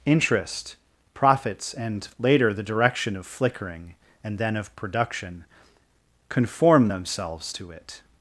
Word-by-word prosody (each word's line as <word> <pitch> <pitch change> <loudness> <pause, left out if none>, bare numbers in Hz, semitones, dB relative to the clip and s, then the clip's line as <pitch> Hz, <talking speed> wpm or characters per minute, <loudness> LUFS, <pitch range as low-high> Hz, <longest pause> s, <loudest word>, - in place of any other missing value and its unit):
Interest, 150 +2 +1 0.4
profits 135 -7 +2
and, 110 -5 -7
later, 125 -3 +4
the 110 - -7
direction 115 0 +1
of 95 - -11
flickering 90 -8 -5 0.3
and 105 -2 -8
then 110 -1 -1
of 105 0 -9
production, 105 -5 -5 0.8
conform 130 +2 +5
themselves 85 -4 -5
to 90 -3 -10
it. 80 - -17
110 Hz, 115 wpm, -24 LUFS, 95-125 Hz, 0.8 s, conform